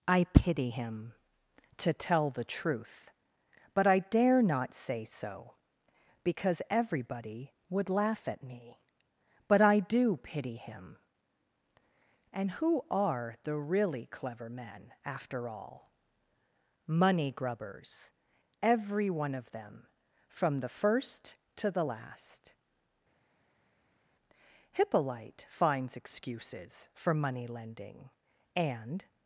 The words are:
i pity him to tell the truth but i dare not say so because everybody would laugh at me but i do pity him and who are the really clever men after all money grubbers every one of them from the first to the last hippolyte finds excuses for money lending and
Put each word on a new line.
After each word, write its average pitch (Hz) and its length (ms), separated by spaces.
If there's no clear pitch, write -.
i 180 260
pity 143 380
him 113 460
to 165 140
tell 151 380
the 123 140
truth - 680
but 196 100
i 190 140
dare 247 420
not 139 320
say 113 300
so 110 520
because 175 480
everybody 127 840
would 190 200
laugh 208 400
at 104 140
me 120 360
but 202 120
i 208 200
do 226 360
pity 127 380
him 110 440
and 190 200
who 320 360
are 127 540
the 151 140
really 147 520
clever 120 400
men 113 440
after 131 440
all - 420
money 165 460
grubbers - 800
every 208 480
one 147 240
of 127 160
them 110 360
from 147 300
the 123 100
first - 680
to 202 160
the 175 120
last - 680
hippolyte 131 760
finds 135 460
excuses - 1000
for 165 180
money 127 320
lending 113 600
and 135 500